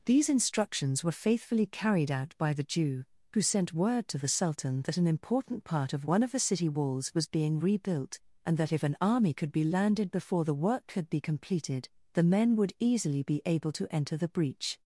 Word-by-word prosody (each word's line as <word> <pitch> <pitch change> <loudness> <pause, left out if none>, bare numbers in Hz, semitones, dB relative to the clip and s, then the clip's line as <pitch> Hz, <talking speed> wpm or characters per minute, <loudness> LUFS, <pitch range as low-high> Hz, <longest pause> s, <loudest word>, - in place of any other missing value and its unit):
These 290 +6 +5
instructions 205 - +2
were 170 - +1
faithfully 220 +4 +1
carried 195 -8 +1
out 135 +3 -3
by 155 -2 +1
the 145 0 -3
Jew, 140 -4 -2 0.3
who 215 - +4
sent 185 -1 +2
word 220 +8 0
to - - -4
the 140 0 -4
Sultan 140 -3 0
that 165 +5 -3
an 175 - +4
important 230 - -1
part 150 -5 -2
of 145 -1 -4
one 180 +9 +4
of 255 - -2
the 265 - -2
city 195 -7 +2
walls 140 -4 -2
was 165 -2 +1
being 155 -1 0
rebuilt, 180 -5 -1 0.2
and 165 -1 +1
that 160 -1 0
if 155 - +1
an 145 -1 -1
army 200 - +3
could 165 -2 -4
be 155 +1 +1
landed 200 +5 +2
before 180 -2 -1
the 155 -2 0
work 200 - 0
could 185 -6 -5
be 155 -3 -2
completed, 145 -4 -3 0.3
the 170 - +3
men 210 +7 +5
would 200 -4 +1
easily 205 -12 +1
be 145 +1 -2
able 160 -2 0
to 195 - -4
enter 155 0 -1
the 170 +2 -2
breach. 155 -6 -2
165 Hz, 210 wpm, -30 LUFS, 150-205 Hz, 0.3 s, These